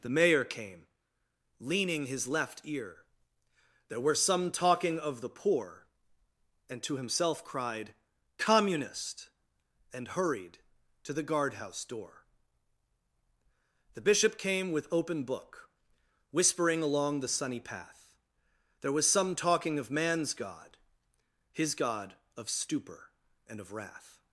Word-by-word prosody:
The 120 - -10
mayor 160 +4 +6
came, 95 -8 -11 0.7
leaning 170 -6 0
his 130 -2 -3
left 155 +4 -2
ear 470 - -9 0.8
There - - -6
were 455 0 +3
some 180 -2 +4
talking 175 -1 +3
of 150 -6 -6
the - - -8
poor 410 +4 -2 0.8
And - - -11
to 145 -3 -3
himself 150 +6 0
cried, 110 -5 -6 0.4
'Communist!' 200 - +2 0.6
And 125 -1 -10
hurried 160 - -3 0.4
to 145 - -7
the 160 - -2
guardhouse 150 -2 -3
door. - - -13 1.7
The - - -13
bishop 210 +1 +6
came 190 -2 -1
with 150 -2 -2
open 165 -3 -1
book, 130 +1 -9 0.6
Whispering 170 -1 +4
along 145 0 +1
the 125 -3 0
sunny 125 -4 -3
path; - - -14 0.6
There 140 - -2
was 155 +1 +5
some 185 0 +4
talking 170 -3 +1
of 135 -1 -8
man's 160 -1 +1
God, - - -12 0.7
His 155 -2 -1
God 100 -7 -3 0.2
of - - -11
stupor - - -4 0.4
and - - -13
of - - -15
wrath. - - -13
155 Hz, 125 wpm, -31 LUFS, 135-175 Hz, 1.7 s, mayor